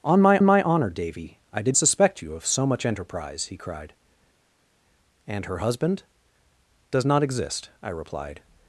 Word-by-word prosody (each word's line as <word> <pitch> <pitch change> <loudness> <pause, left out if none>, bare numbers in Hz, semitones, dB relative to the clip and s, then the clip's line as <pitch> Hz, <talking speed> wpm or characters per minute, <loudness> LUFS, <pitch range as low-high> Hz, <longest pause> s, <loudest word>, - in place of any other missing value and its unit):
"On 165 +6 +5
my 195 0 +7
my 195 0 +7
honor, 165 - +1
Davy, 85 -2 -10
I 105 - -4
did 130 +4 0
suspect 185 +6 +5
you 80 -1 -11
of 80 - -12
so 135 - +2
much 125 -2 -1
enterprise," 90 -9 -5
he - - -14
cried. - - -13 1.3
"And 100 -3 -7
her 90 -3 -7
husband?" 125 - -2 0.9
"Does 130 0 +1
not 145 +1 +3
exist," 130 -5 -4
I - - -8
replied. 70 +1 -11
125 Hz, 160 wpm, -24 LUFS, -, 1.3 s, my